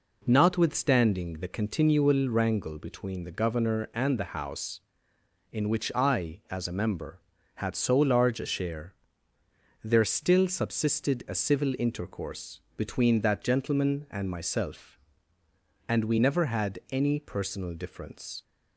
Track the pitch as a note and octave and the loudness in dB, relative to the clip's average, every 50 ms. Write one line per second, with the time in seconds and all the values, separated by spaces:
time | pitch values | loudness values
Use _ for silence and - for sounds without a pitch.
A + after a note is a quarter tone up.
0 | _ _ _ _ _ - A#2+ C3+ - C#4 F#3 F3+ E3+ D#3 - - - - C3+ B2 | _ _ _ _ _ 4 6 6 6 6 6 4 2 2 2 -2 2 4 4 6
1 | A#2+ A2 G2 F2+ F2 E2+ E2 D#2 F2 F2+ - - G#2+ G#2 - - D#3 D#3 D3+ D3 | 6 4 2 0 -2 -4 -6 -6 -8 -6 -4 -4 -4 -2 2 2 4 4 4 4
2 | C#3+ C#3+ C#3 C3+ C3+ B2+ A2+ A2+ A2+ A2+ A2 G#2 F#2+ D#2+ D#2 D#2 - E2 - - | 4 4 4 2 2 2 2 2 2 2 2 0 -2 -4 -8 -8 -10 -12 -10 -8
3 | - G2 F#2+ F#2 E2+ E2+ D#2+ - A2 A#2 A#2 A#2+ A#2 A2+ A2 A2 A2 - - A2+ | -6 -6 -6 -4 -6 -8 -4 -2 -2 0 2 0 0 0 0 -2 -4 -6 -4 -4
4 | B2+ C#3 C3+ G#2 G2 - - D#2 D2 C#2 C#2+ - - - - - _ _ _ _ | 0 0 0 -2 -2 -6 -6 -6 -6 -6 -8 -8 -10 -10 -12 -14 _ _ _ _
5 | _ _ _ _ _ _ _ _ _ _ - A2 G#2 G#2 A2+ A2 - - - B2 | _ _ _ _ _ _ _ _ _ _ -6 -4 -2 0 0 -2 -2 -4 -2 0
6 | C3 C#3+ C3 G2+ F2 E2 D#2 - _ _ F#2 F#2+ F2+ - F2 F#2+ G#2+ A2 G2 D#2+ | 2 2 2 0 -2 -6 -8 -12 _ _ -8 -6 -4 -4 -2 0 0 0 0 -2
7 | D#2+ C#2 - - _ _ _ _ _ _ _ - G2+ F#2 - - - - B2+ C3+ | -6 -10 -12 -16 _ _ _ _ _ _ _ -6 -6 -6 -4 -4 0 2 2 2
8 | D3 C#3 B2 B2 B2 B2 A#2 - - - - - F#2 F2 E2 D#2 D#2+ F#2 _ _ | 4 4 4 4 4 2 0 -2 -6 -6 -4 -4 -4 -6 -6 -8 -10 -14 _ _
9 | _ _ _ _ _ _ _ _ _ _ _ _ _ _ _ _ - A2 A#2 A2+ | _ _ _ _ _ _ _ _ _ _ _ _ _ _ _ _ -2 4 4 4
10 | G#2+ - - - - - F3+ F#3 F#3+ F3+ F#3 - A2+ G2+ - - - D3 - - | 4 4 0 -2 2 4 4 4 4 2 0 -4 -4 -4 -2 -2 -2 -2 -2 0
11 | - D3 C3+ B2 - - - - - - D3 C3+ D3 C#3 C3 - A#2+ A#2+ A2+ - | 0 -2 -2 -2 -4 -6 -6 -4 2 2 2 2 2 -2 0 0 0 -2 0 -2
12 | G2+ - - - E2 D2 C#2+ - - - - - _ _ _ - G#2+ - - - | -8 -8 -8 -8 -8 -8 -8 -10 -12 -14 -18 -20 _ _ _ -6 -6 -4 0 2
13 | B2 A#2+ A#2 A2 G#2 G#2+ G#2 G2 - B2 B2 C3+ - - C#3+ C#3 C#3 C#3 C#3+ C#3+ | 4 4 4 4 2 2 0 0 0 0 0 0 0 0 0 0 2 0 0 -2
14 | D3 _ - G2+ G2 F#2+ F2+ E2+ E2+ - - A#2+ G2 D2+ D2 - - - - _ | -6 _ -6 -4 -4 -2 -4 -4 -6 -4 -2 -2 -2 -4 -6 -12 -18 -20 -20 _
15 | _ _ _ _ _ _ _ _ _ _ _ _ _ _ _ _ _ - A#2 A2+ | _ _ _ _ _ _ _ _ _ _ _ _ _ _ _ _ _ 0 2 2
16 | G#2+ G#2+ A2+ A2+ A#2 C3+ C#3+ F3 E3 B2 A#2 A2 G#2 G2+ G2+ - _ - C3+ C3 | 2 2 2 4 4 4 4 2 0 0 0 0 -2 -2 -4 -8 _ -6 -2 0
17 | C#3+ C#3+ D3 D3 _ - - G2+ F#2+ - - G2 F#2 F2 E2+ E2 F2+ - - - | 0 0 0 -2 _ -6 -4 -4 -4 -4 -4 -6 -6 -6 -4 -6 -8 -10 -8 -12
18 | D#2 D2+ - - - - - - _ _ _ _ _ _ _ | -12 -12 -12 -16 -14 -14 -14 -14 _ _ _ _ _ _ _